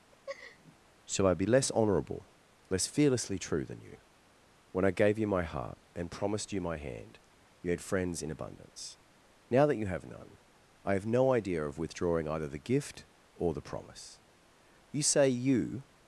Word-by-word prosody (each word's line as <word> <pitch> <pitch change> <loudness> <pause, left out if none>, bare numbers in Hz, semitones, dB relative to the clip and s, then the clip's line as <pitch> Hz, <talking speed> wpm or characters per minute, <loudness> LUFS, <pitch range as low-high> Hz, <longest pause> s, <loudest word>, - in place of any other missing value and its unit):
Shall 100 - +1
I 90 - +6
be 95 +3 -1
less 130 +4 +5
honorable, 110 -3 +1 0.4
less 95 -1 +2
fearlessly 125 -9 +2
true - - -3
than - - -14
you? - - -19 0.7
When 95 +1 +2
I 95 - +4
gave 105 +3 +4
you 110 -1 0
my 95 -3 +1
heart 80 - -8 0.2
and 85 -1 -7
promised 105 +3 -4
you 95 -2 -3
my 85 -2 -4
hand, 75 -1 -12 0.4
you 90 - -4
had 85 - -1
friends 90 -4 -2
in - - -6
abundance. - - -12 0.5
Now 135 +5 +7
that 150 - +2
you 110 0 -4
have 95 - -6
none, - - -17 0.5
I 100 - +1
have 100 +2 -2
no 130 +3 +4
idea 95 -10 0
of 75 0 -7
withdrawing 80 0 -2
either 80 0 -3
the 75 +2 -10
gift 130 - -3 0.3
or - - 0
the - - -9
promise. - - -13 0.7
"You 145 - -2
say 145 -2 +7
you 130 +1 +1
100 Hz, 170 wpm, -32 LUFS, 85-120 Hz, 0.7 s, Now